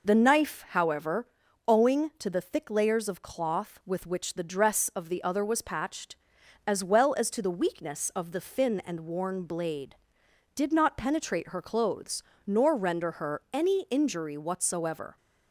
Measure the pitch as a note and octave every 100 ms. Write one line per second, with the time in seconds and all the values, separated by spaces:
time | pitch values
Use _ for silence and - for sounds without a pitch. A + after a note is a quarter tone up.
0 | G3 A3 B3 D4+ D4 - - F#3 E3+ D3+
1 | D#3 F#3+ A#3+ _ _ _ - A3 A#3+ C#4
2 | D#4 _ G3+ F3+ - D4+ - G#3+ G#3+ A3+
3 | G#3 F3+ - - D#3+ E3+ G#3+ - - F#3
4 | E3 F3+ - - E3 F#3 G#3+ G#3 - G3
5 | E3 F3+ F#3 F#3+ G#3 A3+ - E3 F3+ -
6 | - - _ _ - _ - G3+ F#3 G#3+
7 | C#4 - A3 - F#3 F3 E4+ - D#3 D3
8 | - G3 E3+ F3+ - - C4 G3 - E3+
9 | D#3+ E3+ F#3 F#3+ E3+ E3+ E3+ D3 B2+ -
10 | _ _ _ _ _ - C#4+ D#4+ D#4 -
11 | A#3+ D#4 - F3+ - F#3 - A3 A3 B2
12 | - - _ _ - G3+ D4 C#4 F#3 E3+
13 | E3+ - D3+ D3+ _ C4+ F4 G4 - C4+
14 | D4 E3+ D#3 D3 D3+ F3+ - F3 E3 D#3
15 | - - _ _ _